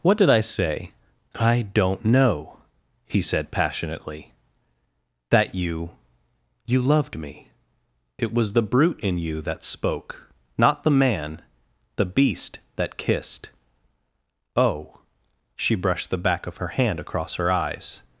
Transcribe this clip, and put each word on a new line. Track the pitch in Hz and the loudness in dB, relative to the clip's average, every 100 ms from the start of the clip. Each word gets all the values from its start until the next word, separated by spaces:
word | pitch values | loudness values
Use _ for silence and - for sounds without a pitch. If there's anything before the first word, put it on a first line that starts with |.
"What | 170 214 | 4 4
did | 170 | 6
I | 117 | 6
say? | 107 - 85 76 92 _ _ _ _ | 2 0 -2 -2 -8 _ _ _ _
I | - 113 120 | 0 2 2
don't | 104 101 92 95 | 2 2 2 0
know," | 107 127 131 78 76 - _ _ _ _ _ | 2 4 4 0 -8 -20 _ _ _ _ _
he | 104 | -2
said | - 80 76 | 0 -2 -2
passionately. | - 78 - 80 80 - 78 - _ _ _ _ _ _ _ _ _ _ | -2 -2 -2 -8 -8 -10 -14 -16 _ _ _ _ _ _ _ _ _ _
"That | 113 107 | 2 2
you | 92 87 82 82 - _ _ _ _ _ _ | -2 -4 -4 -8 -12 _ _ _ _ _ _
you | - 127 | -2 0
loved | 123 151 - 82 | 2 2 0 -8
me. | 76 73 - _ _ _ _ _ _ - | -10 -14 -20 _ _ _ _ _ _ -6
It | 113 | -2
was | 113 107 | 0 2
the | 110 | 2
brute | 107 123 165 - | 4 2 2 0
in | 101 87 | -2 -2
you | 82 78 | -2 -4
that | 78 78 | -4 -4
spoke | - - 95 76 - - - _ _ - | -6 -2 -2 -4 -8 -18 -18 _ _ 2
not | 123 147 | 2 2
the | 156 | 2
man, | 139 135 92 76 82 _ _ _ _ _ | 2 2 0 -6 -10 _ _ _ _ _
the | - | -4
beast | 92 110 139 - - - _ | 0 2 2 0 -8 -10 _
that | - 87 - | -4 -4 -4
kissed | - 87 - - - _ _ _ _ _ _ _ _ _ _ | -2 -2 -2 -8 -12 _ _ _ _ _ _ _ _ _ _
Oh!" | - 123 78 78 - _ _ _ _ _ | 0 0 -2 -10 -20 _ _ _ _ _
She | - - | -8 -2
brushed | 104 92 87 - | 0 0 -2 -4
the | 90 | -2
back | 95 85 - | 0 -2 -4
of | - | -8
her | 90 | -6
hand | - 120 82 | -2 -2 -2
across | 85 87 80 | -6 -6 -6
her | - 87 | -2 0
eyes. | 92 76 78 - - _ _ | 0 -2 -6 -10 -12 _ _